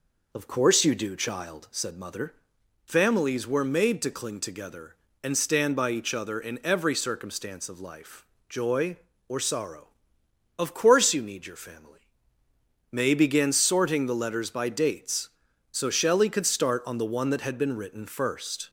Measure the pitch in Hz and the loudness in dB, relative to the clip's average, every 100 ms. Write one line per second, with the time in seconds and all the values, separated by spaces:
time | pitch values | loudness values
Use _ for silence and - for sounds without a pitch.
0 | _ _ _ 113 - 123 143 190 156 107 | _ _ _ -14 -6 4 6 6 4 2
1 | 107 92 - 95 85 78 - - 98 87 | -2 -4 -6 -6 -10 -14 -12 -8 -8 -8
2 | 90 92 156 _ _ _ _ _ - 165 | -10 -8 -8 _ _ _ _ _ -2 2
3 | 208 220 143 127 110 143 135 151 220 180 | 4 4 0 -2 -2 0 0 2 2 0
4 | 139 - 117 104 107 92 95 85 80 _ | -4 -6 -10 -8 -8 -8 -12 -14 -18 _
5 | _ _ 135 139 - 151 147 135 123 117 | _ _ -4 -2 2 2 2 0 0 -2
6 | - 120 107 110 117 120 165 190 160 131 | -4 -4 -4 -6 -6 -6 0 0 2 0
7 | 127 110 101 - 101 92 - 90 92 78 | -2 -6 -8 -10 -10 -10 -12 -12 -14 -14
8 | 80 - _ _ _ 127 120 127 175 175 | -18 -20 _ _ _ -4 0 0 0 -4
9 | _ _ _ 127 - 131 98 76 - _ | _ _ _ -4 -2 -2 -6 -12 -20 _
10 | _ _ _ _ _ - 170 - 220 262 | _ _ _ _ _ -6 -6 6 8 8
11 | - 151 107 95 95 85 - 80 73 71 | 6 0 -4 -12 -14 -16 -16 -18 -20 -20
12 | _ _ _ _ _ _ _ _ _ 120 | _ _ _ _ _ _ _ _ _ 0
13 | 127 147 151 147 143 135 - 185 175 151 | 2 6 6 6 4 2 2 2 2 0
14 | 127 120 117 113 110 123 120 117 156 92 | 0 -2 -2 -2 -4 -4 -4 0 0 0
15 | - - - _ _ _ _ - 131 - | -6 -6 -6 _ _ _ _ -4 -2 2
16 | 160 185 214 208 180 - 139 123 - 120 | 2 4 4 2 0 2 2 0 -2 -4
17 | 110 120 135 139 135 123 139 117 95 107 | -2 0 0 0 -4 -4 -4 -4 -8 -12
18 | 107 - 127 78 - - - | -12 -4 -4 -4 -10 -10 -10